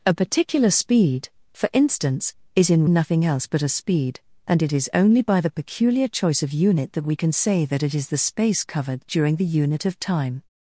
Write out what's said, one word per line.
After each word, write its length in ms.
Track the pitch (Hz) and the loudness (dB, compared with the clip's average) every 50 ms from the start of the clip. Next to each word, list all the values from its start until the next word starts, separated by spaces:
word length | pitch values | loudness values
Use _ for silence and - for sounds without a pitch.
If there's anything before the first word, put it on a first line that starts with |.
| _ | _
A 120 | 190 175 | 0 2
particular 560 | - 190 - - 320 339 - - 294 247 202 | 2 -2 -2 0 -2 -2 0 0 2 2 2
speed, 580 | - - - - 247 240 196 147 127 131 - - _ - - _ _ | 2 0 0 2 2 4 4 2 0 -2 -6 -10 _ -20 -20 _ _
for 160 | - - - - | -6 -6 0 2
instance, 600 | 269 285 285 - - - 139 131 - - - - - - - _ | 2 2 2 0 -2 -2 -2 -2 -2 -6 -10 -10 -12 -20 -2 _
is 160 | 190 185 175 | 2 4 4
in 160 | 170 160 156 | 4 4 4
nothing 400 | 160 175 170 160 - 170 165 165 | 4 4 2 2 0 0 0 2
else 220 | 165 143 131 - - | 0 0 -2 -4 -4
but 160 | - 151 147 | -2 -2 -2
a 40 | 139 | -2
speed, 520 | - - _ - 185 156 135 127 131 - _ _ - - _ | -4 -6 _ -2 -2 0 0 -4 -6 -10 _ _ -20 -14 _
and 160 | - 175 160 | 0 0 0
it 100 | 160 143 | 2 0
is 160 | 147 139 135 - - | 0 -2 -2 0 0
only 280 | 180 190 214 226 247 | 2 4 4 4 4
by 180 | 254 - 196 185 | 2 2 0 0
the 100 | 156 160 | 0 -2
peculiar 560 | _ 156 147 - - - 233 240 240 262 269 | _ -6 -10 -10 -4 0 0 0 2 0 -2
choice 380 | 240 - - - 170 143 - 156 | -2 -4 -2 0 0 0 0 -2
of 80 | 139 | -4
unit 400 | 143 147 180 208 190 151 135 - | -2 0 2 2 2 0 -2 -4
that 120 | - 165 147 | -6 -6 -4
we 120 | 151 156 | -4 -2
can 160 | - 170 160 | 0 -2 -2
say 340 | 151 - - 220 196 175 156 | -2 -2 -2 0 0 0 0
that 160 | 139 143 135 | 0 -2 -2
it 140 | 151 143 147 | -2 -2 -2
is 140 | 147 135 - | -4 -4 -2
the 80 | 156 139 | -4 -4
space 440 | - - _ - 220 226 202 - | -4 -4 _ -2 -2 0 0 -2
covered 420 | - - - 151 135 135 131 127 _ - | -6 -6 -6 -6 -4 -4 -8 -8 _ -4
during 300 | - 165 151 151 156 160 | -2 0 0 0 0 0
the 220 | 190 170 160 151 | -2 0 0 0
unit 260 | 147 143 151 147 - | 0 0 -2 -2 -4
of 120 | 196 180 _ | -4 -6 _
time. 460 | - 190 180 156 135 127 123 135 _ _ _ _ | -6 -4 -2 -2 -2 -4 -6 -8 _ _ _ _